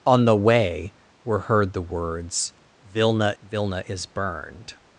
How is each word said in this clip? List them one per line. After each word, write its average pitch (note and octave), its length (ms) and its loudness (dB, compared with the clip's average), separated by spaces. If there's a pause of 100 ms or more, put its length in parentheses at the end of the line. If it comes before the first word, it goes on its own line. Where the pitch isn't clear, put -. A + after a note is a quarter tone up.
On B2 200 6
the A2+ 100 6
way G#2 580 2 (300)
were G#2+ 160 -2
heard G2+ 340 0
the F#2+ 80 -4
words: E2+ 720 -6 (300)
"Vilna A2 580 2
Vilna G2+ 440 -4
is F#2+ 200 -8
burned! E2+ 680 -10 (240)